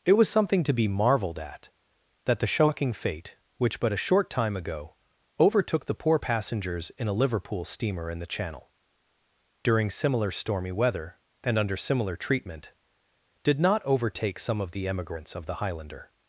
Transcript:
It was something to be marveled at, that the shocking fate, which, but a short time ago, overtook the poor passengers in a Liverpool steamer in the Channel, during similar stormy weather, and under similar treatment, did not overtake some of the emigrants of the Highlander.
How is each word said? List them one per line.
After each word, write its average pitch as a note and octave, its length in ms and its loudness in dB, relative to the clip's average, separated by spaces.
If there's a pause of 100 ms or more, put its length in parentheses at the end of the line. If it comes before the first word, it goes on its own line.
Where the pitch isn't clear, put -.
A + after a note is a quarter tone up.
It F#3 100 6
was G#3+ 160 6
something G3 340 4
to C#3 100 2
be A#2 140 2
marveled G2+ 500 2
at, D2 320 -12 (560)
that A#2+ 140 2
the A2+ 80 0
shocking D3 440 2
fate, E2 440 -6 (240)
which, A#2+ 200 0
but A2+ 140 2
a - 140 -2
short F#3 240 2
time A2 260 0
ago, E2 380 -8 (440)
overtook F#3 460 4
the - 80 -4
poor D#3+ 240 0
passengers G2+ 840 -2
in A2 120 -4
a G2+ 40 -2
Liverpool G#2+ 520 -2
steamer F2+ 440 -4
in E2+ 100 -6
the E2+ 80 -8
Channel, E2 420 -8 (920)
during A2 280 2
similar A2+ 420 0
stormy F#2 400 -4
weather, F#2 460 -2 (260)
and A2 160 2
under G2 160 0
similar G#2+ 400 0
treatment, F2+ 560 -6 (720)
did C#3+ 160 2
not F#3+ 280 2
overtake A2+ 520 0
some G#2+ 220 -2
of F2+ 120 -6
the F#2+ 140 -4
emigrants E2+ 480 -6
of E2 120 -8
the F2 140 -6
Highlander. D#2+ 520 -8 (180)